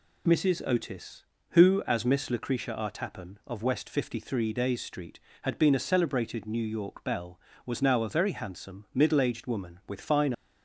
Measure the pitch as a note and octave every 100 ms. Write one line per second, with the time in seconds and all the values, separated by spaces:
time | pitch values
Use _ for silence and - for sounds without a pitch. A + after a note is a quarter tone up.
0 | _ _ E3+ E3 F#3+ E3+ - A#2+ - F#2
1 | - - _ _ _ E3+ F#3 G3 - A#2
2 | B2 C3+ - A#2+ - B2+ - A#2 G#2+ -
3 | A2+ - F2+ G2+ - A2 A#2 A#2+ - -
4 | - A2+ - B2+ A2+ A2 B2+ B2 - -
5 | F2 - _ - C#3 - D3+ C3+ - F#3
6 | E3 C3 A#2 A2+ G#2 A2+ A2 A2 G2+ -
7 | - G#2+ F2 F2 _ - - A2+ C#3 B2
8 | A2 D#3 G3 C#3 G#2 F2+ - G2 - B2+
9 | D3+ D3+ B2+ A#2 - A2 F2 E2+ - G2+
10 | - D3 D3 A#2+ _ _